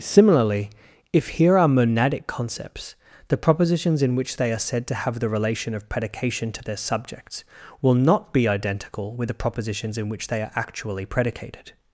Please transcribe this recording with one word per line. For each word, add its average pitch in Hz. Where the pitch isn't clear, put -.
Similarly, 113
if 165
here 180
are 170
monadic 123
concepts, -
the 151
propositions 165
in 127
which 127
they 120
are 113
said 120
to 117
have 117
the 117
relation 110
of 101
predication 113
to -
their 107
subjects -
will 131
not 131
be 120
identical 101
with 120
the 110
propositions 110
in 107
which 107
they 110
are -
actually 101
predicated. -